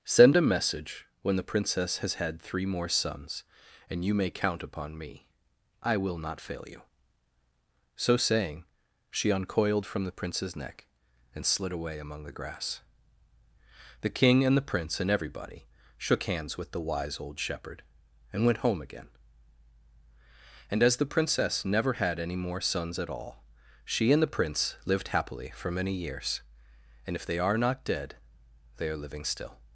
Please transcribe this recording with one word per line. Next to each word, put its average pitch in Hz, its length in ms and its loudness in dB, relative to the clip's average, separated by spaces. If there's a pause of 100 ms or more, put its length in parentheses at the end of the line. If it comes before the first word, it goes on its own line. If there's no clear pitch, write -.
Send 127 320 10
a 175 60 8
message 90 640 0 (160)
when 98 140 2
the 92 80 0
Princess - 560 -2
has 98 160 -2
had 82 260 -4
three 92 240 -4
more 90 240 -2
sons, - 540 -4 (440)
and 87 160 -4
you 101 120 2
may 95 160 2
count 87 320 -2
upon 78 340 -8
me 78 300 -12 (560)
I 117 120 2
will 95 220 0
not 78 240 -6
fail - 260 -8
you." - 140 -14 (1120)
So 123 220 4
saying, 90 480 0 (460)
she - 200 2
uncoiled 104 540 2
from 98 200 -2
the 90 60 -4
Prince's - 440 -6
neck - 320 -10 (480)
and 90 100 -8
slid 95 260 0
away 82 280 -6
among 76 240 -10
the 76 80 -10
grass. 78 500 -8 (1200)
The 107 80 0
King 131 340 6
and 131 140 6
the 139 40 4
Prince 85 380 -2
and 92 120 2
everybody 82 540 -2 (320)
shook - 260 0
hands 82 340 -4
with 85 140 -8
the 85 100 -4
wise 73 380 -2
old 71 200 -8
Shepherd, - 440 -8 (500)
and 101 100 0
went 117 160 4
home 104 220 0
again. - 280 -12 (1600)
And 107 100 2
as 123 160 6
the 143 80 2
Princess 139 580 0
never 110 300 2
had 87 260 0
any 85 160 -2
more 90 260 -4
sons 85 360 -2
at 87 120 -4
all, - 340 -8 (420)
she 113 260 2
and 156 100 6
the 156 60 4
Prince - 500 -2 (100)
lived 95 220 2
happily 65 460 -2
for - 140 -6
many 92 240 -2
years; 85 480 -4 (640)
and 90 100 -2
if - 100 -6
they 85 120 0
are 95 200 2
not 123 280 0
dead 76 300 -2 (640)
they 80 120 -2
are 78 80 -2
living 73 260 -8
still. - 360 -8 (160)